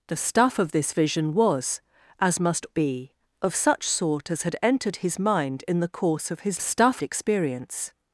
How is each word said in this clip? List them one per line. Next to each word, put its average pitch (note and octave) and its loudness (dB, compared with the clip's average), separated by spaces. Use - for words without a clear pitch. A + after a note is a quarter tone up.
The D#3+ -4
stuff - 2
of E3 0
this D3+ 0
vision D#3 2
was, F3 2
as F3+ 2
must F3 2
be, C3+ -2
of F#3 -2
such - 0
sort D3+ -2
as E3 -4
had E3+ -2
entered A#3 0
his F3 -4
mind D#3 0
in F3 2
the E3+ 0
course D#3+ -2
of E3+ -8
his G3+ -4
stuff - 2
experience. D3 -4